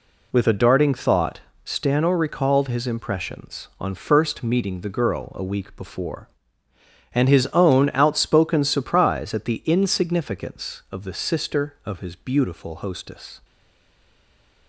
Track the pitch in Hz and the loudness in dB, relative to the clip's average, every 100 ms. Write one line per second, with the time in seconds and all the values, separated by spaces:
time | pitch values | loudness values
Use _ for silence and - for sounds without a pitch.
0 | _ _ _ 123 117 107 120 135 147 131 | _ _ _ 2 2 4 4 4 2 0
1 | - 95 82 - - _ - - 139 143 | 2 2 0 -6 -20 _ -12 -4 0 0
2 | 165 180 156 - 139 139 135 120 123 117 | 0 0 -2 -2 2 2 0 -4 -4 -6
3 | - 95 - - - - - _ 95 95 | -4 -6 -6 -12 -14 -18 -18 _ -6 -6
4 | - 151 156 - 117 123 104 92 98 98 | 2 2 2 -4 -2 0 -2 -4 -6 0
5 | 120 78 62 - 95 101 - - 95 - | 0 0 -6 -8 -4 -4 -6 -12 -12 -6
6 | 85 - 104 _ _ _ _ _ _ _ | -6 -8 -14 _ _ _ _ _ _ _
7 | _ 123 131 139 110 165 175 131 139 131 | _ 2 6 4 4 4 6 6 4 4
8 | 151 143 - 160 160 156 143 143 - 175 | 2 2 2 4 4 2 0 -2 0 2
9 | 147 71 71 110 - 113 - 175 196 - | 2 0 -4 -6 -4 -4 0 2 2 0
10 | 170 175 - 95 - - - - _ 98 | 0 -2 -2 -8 -8 -10 -14 -14 _ -10
11 | 98 - - - - 147 143 _ - 95 | -8 -8 -4 -4 -2 -4 -4 _ -12 -8
12 | 92 82 - 139 107 80 85 80 101 90 | -10 -10 -2 0 0 -4 -12 -8 -8 -8
13 | - - - - _ _ _ _ _ _ | -12 -16 -18 -20 _ _ _ _ _ _
14 | _ _ _ _ _ _ | _ _ _ _ _ _